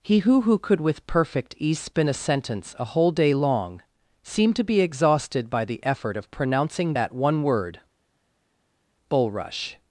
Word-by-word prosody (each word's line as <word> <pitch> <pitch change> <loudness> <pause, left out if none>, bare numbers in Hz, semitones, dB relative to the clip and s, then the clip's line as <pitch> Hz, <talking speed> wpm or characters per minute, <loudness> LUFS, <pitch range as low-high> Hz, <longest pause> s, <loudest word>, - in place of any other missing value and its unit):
He 210 0 +4
who 255 +6 +5
who 225 -2 +4
could 195 -1 +1
with 155 -1 -2
perfect 160 -6 -1
ease 155 +1 0
spin 155 0 -1
a 140 - +1
sentence 130 - -4
a 125 - -3
whole 165 +9 +2
day 155 -4 +3
long, 120 -11 -1 0.4
seemed 220 +1 +2
to 245 - +1
be 215 -3 +3
exhausted 150 -6 +1
by 115 -2 -1
the 115 +1 -8
effort 115 -6 -2
of 105 0 -11
pronouncing 150 +4 -1
that 120 -3 -1
one 145 +4 +1
word, 105 -12 -1 1.3
"bulrush." 115 -6 -2
145 Hz, 165 wpm, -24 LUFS, 120-165 Hz, 1.3 s, who